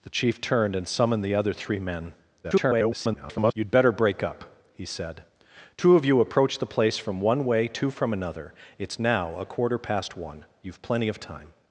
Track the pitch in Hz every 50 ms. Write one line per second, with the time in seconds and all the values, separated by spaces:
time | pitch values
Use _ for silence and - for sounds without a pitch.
0 | _ - - - - 117 110 - - - 131 120 110 101 95 95 87 - - -
1 | 120 117 117 107 98 98 101 104 101 104 92 - - - 107 95 95 92 87 85
2 | 82 85 - _ _ _ _ _ - 85 - 190 - 135 120 113 107 113 113 -
3 | - 113 104 - - - - 107 107 110 - 107 107 98 120 127 127 123 104 -
4 | 113 104 95 - 104 82 - - - - - _ _ _ _ - 92 - - -
5 | 87 82 82 - - _ _ _ _ _ - - - - _ - - 180 180 170
6 | 139 139 135 127 110 - - 139 135 131 - - 131 - - - 110 110 - -
7 | - 110 95 95 98 107 120 143 139 123 117 113 113 117 - - 143 139 131 -
8 | 139 117 110 95 92 85 80 82 76 - - - - - _ - 101 - - -
9 | 113 117 120 98 87 82 82 90 92 - - - 120 120 120 117 - - 107 98
10 | 90 - - 95 85 78 73 76 - _ _ _ - 92 87 - - - 120 117
11 | 113 107 101 - - - 87 76 76 78 _ _ _ _